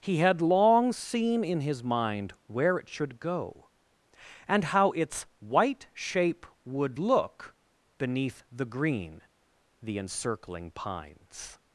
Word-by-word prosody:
He 190 -4 -1
had 180 +1 +5
long 220 +8 +7
seen 230 0 0
in 175 -5 -1
his 140 -4 -3
mind 110 -5 -2
where 140 +12 +2
it - - -10
should 135 -6 -6
go, 175 +2 -6 0.8
and 205 -2 +3
how 195 +3 +5
its 160 -1 -3
white 210 - +2
shape 175 -3 -1 0.2
would 135 +1 -3
look 235 +10 0 0.4
beneath 130 -1 -3
the 135 +2 -5
green 120 - -3 0.6
the 110 -2 -6
encircling 95 -4 -6
pines. 85 -6 -11
140 Hz, 125 wpm, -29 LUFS, 115-185 Hz, 0.8 s, long